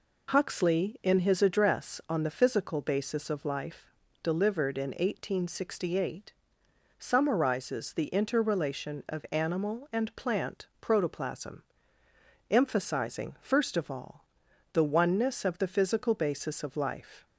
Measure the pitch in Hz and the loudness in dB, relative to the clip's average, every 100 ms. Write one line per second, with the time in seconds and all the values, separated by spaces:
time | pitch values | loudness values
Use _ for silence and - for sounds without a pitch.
0 | _ _ - 277 285 - 175 165 196 233 | _ _ 2 2 2 0 2 2 0 -2
1 | 190 185 185 190 196 196 208 131 - - | 2 4 4 4 4 4 2 2 -4 -14
2 | - 165 156 - 247 220 - 151 143 139 | -4 -2 -2 2 2 2 -2 -4 -2 -2
3 | - 151 - 147 147 139 151 - _ _ | -2 -6 -4 -6 -4 -4 -6 -12 _ _
4 | _ _ 170 160 208 196 135 139 139 - | _ _ -2 2 2 2 -2 0 -4 0
5 | 190 - - 190 175 - 180 - 175 185 | -2 -2 -4 -2 -2 -4 -8 -6 -2 0
6 | 165 170 - _ _ _ _ _ _ _ | -2 -6 -16 _ _ _ _ _ _ _
7 | - 254 285 196 139 127 - 123 - - | 2 2 4 4 2 2 -2 -6 -4 -4
8 | 147 190 208 233 220 196 147 139 - 147 | 0 0 2 2 2 0 0 -4 -6 -8
9 | - 156 - 156 160 180 202 233 285 226 | -6 -8 -4 -2 0 0 -2 -6 -4 -2
10 | 220 - 247 208 135 - - _ - 220 | -2 -4 -2 -2 -2 -6 -20 _ 0 2
11 | 175 - 131 123 - - _ _ _ _ | 2 -2 -8 -6 -12 -14 _ _ _ _
12 | _ _ _ _ _ 220 277 202 - 143 | _ _ _ _ _ 2 4 0 0 -2
13 | 117 - 117 - - 277 - 175 - 131 | -2 -4 -8 -10 0 2 2 -4 -4 -10
14 | - - _ _ _ _ _ 165 151 151 | -10 -18 _ _ _ _ _ 2 4 4
15 | 175 190 254 254 185 170 185 - 190 220 | 4 2 0 0 -4 -2 -2 2 2 2
16 | - 214 147 143 - - 147 151 135 - | 0 0 0 -2 -6 -6 -6 -2 -2 -4
17 | - - _ | -14 -20 _